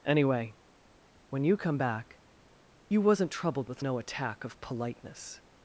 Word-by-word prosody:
Anyway, 135 -7 +3 0.7
when 135 0 -2
you 180 +7 +6
come 165 -7 0
back, 120 -3 -2 0.7
you 210 0 +4
wasn't 200 -5 +5
troubled 140 -7 -2
with 125 +3 -8
no 130 -2 0
attack 115 - -5
of - - -11
politeness! 120 -1 -8
135 Hz, 140 wpm, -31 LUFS, 125-165 Hz, 0.7 s, you